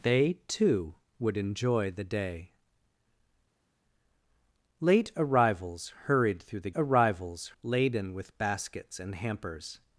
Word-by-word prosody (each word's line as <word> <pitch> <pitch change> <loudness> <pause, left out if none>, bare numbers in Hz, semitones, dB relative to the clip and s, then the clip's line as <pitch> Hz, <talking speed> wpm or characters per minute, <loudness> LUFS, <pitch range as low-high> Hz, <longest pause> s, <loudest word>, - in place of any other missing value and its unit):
They, 135 +9 +3
too, 95 - +1 0.2
would 110 -4 -1
enjoy 105 +1 0
the 100 +3 -8
day. 90 -3 -6 2.3
Late 200 +7 +5
arrivals 110 - +2
hurried 115 - +3
through 105 +3 -10
the 100 - -7
arrivals, 110 - +2
laden 120 -5 0
with 95 +1 -12
baskets 100 -3 -5
and 95 +1 -9
hampers. 90 -8 -8
105 Hz, 100 wpm, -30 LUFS, 95-125 Hz, 2.3 s, Late